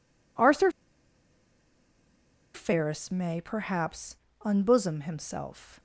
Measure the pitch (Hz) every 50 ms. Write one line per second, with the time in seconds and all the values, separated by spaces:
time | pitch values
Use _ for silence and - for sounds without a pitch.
0 | _ _ _ _ _ _ _ - 226 269 294 - 392 370 - _ _ _ _ _
1 | _ _ _ _ _ _ _ _ _ _ _ _ _ _ _ _ _ _ _ _
2 | _ _ _ _ _ _ _ _ _ _ - - - - 190 165 156 151 156 -
3 | - - 185 185 180 170 165 165 - - - 214 190 - 190 175 160 156 - -
4 | - - - _ _ _ _ _ - 214 202 202 196 214 247 247 190 180 156 151
5 | 139 175 160 147 - - - 76 71 65 - - - - - -